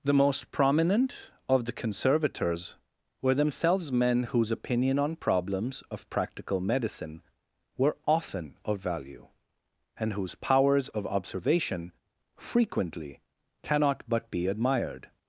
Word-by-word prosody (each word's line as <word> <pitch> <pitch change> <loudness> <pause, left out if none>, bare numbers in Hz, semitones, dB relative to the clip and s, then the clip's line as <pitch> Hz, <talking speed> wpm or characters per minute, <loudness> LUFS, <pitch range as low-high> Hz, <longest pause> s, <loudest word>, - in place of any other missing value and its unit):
The 145 0 +2
most 140 0 +3
prominent 165 - +2 0.2
of 130 -2 +3
the 120 - -3
conservators 115 - 0 0.5
were 130 0 +3
themselves 155 +3 +2
men 125 0 +3
whose 120 -2 0
opinion 125 +4 0
on 150 +3 0
problems 100 - -1
of - - -9
practical 95 -2 -3
medicine 100 -8 -2 0.5
were 140 +4 +2
often 95 - 0
of 105 -2 -2
value, 85 -7 -6 0.7
and 110 -1 -2
whose 95 -2 -4
powers 135 0 +3
of 105 -2 -5
observation 95 - -1 0.5
frequently 85 - -2 0.4
cannot 150 -2 +1
but 115 0 -1
be 90 +1 -2
admired. 120 +6 -1
125 Hz, 120 wpm, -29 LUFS, 95-140 Hz, 0.7 s, most